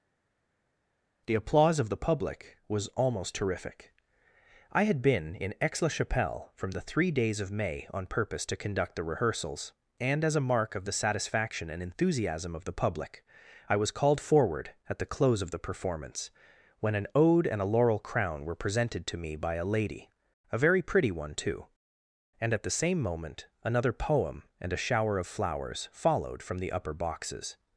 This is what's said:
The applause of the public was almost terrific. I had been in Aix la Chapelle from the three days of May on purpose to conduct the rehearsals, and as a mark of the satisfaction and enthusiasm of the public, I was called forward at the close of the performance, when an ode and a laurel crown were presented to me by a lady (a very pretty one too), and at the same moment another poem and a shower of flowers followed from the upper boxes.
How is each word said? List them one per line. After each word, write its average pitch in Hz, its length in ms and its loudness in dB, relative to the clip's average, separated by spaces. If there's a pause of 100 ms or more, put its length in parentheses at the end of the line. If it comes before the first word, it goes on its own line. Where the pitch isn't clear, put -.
(1300)
The 113 80 2
applause 151 440 4
of 117 100 0
the 98 80 -2
public 101 640 -2 (100)
was 104 200 -2
almost 117 460 -2
terrific. - 600 -4 (760)
I 180 100 4
had 208 180 2
been 98 360 2
in 95 240 -4
Aix - 200 0
la 165 80 4
Chapelle - 680 -2
from - 180 -6
the 87 100 -4
three 180 280 0
days 113 300 0
of 98 120 -4
May 95 420 -4
on 95 120 -4
purpose 98 400 -2
to - 120 -4
conduct 98 380 -2
the 90 80 -4
rehearsals, 80 680 -4 (260)
and 139 240 0
as 156 140 2
a 139 100 2
mark 120 280 2
of 95 100 -4
the 98 80 -4
satisfaction 104 760 -2
and 85 120 -6
enthusiasm 90 720 0
of 78 100 -8
the - 100 -6
public, - 500 -4 (440)
I 104 80 4
was 104 160 0
called 143 280 2
forward 104 540 2 (140)
at 101 100 -4
the 92 80 -4
close 117 360 2
of 82 100 -4
the 85 80 -6
performance, 82 720 -6 (480)
when 107 160 2
an 101 180 0
ode 165 320 6
and 104 160 0
a 95 40 2
laurel 113 340 4
crown 82 440 -2
were 82 120 -4
presented 104 500 -2
to - 100 -6
me 80 200 -6
by 82 180 -2
a 85 140 -2
lady 107 420 -2 (400)
(a 113 80 -2
very 175 240 4
pretty 139 300 2
one 76 240 -6
too), - 300 -4 (720)
and 113 120 0
at 104 120 -2
the 90 140 -2
same 175 220 0
moment 82 460 -4 (160)
another 117 300 2
poem 80 500 0 (180)
and 90 120 -2
a 87 100 -2
shower 110 360 2
of 87 100 -2
flowers 71 640 -4
followed 80 500 0
from 92 160 -6
the 92 140 -4
upper 82 200 -4
boxes. - 680 -8 (180)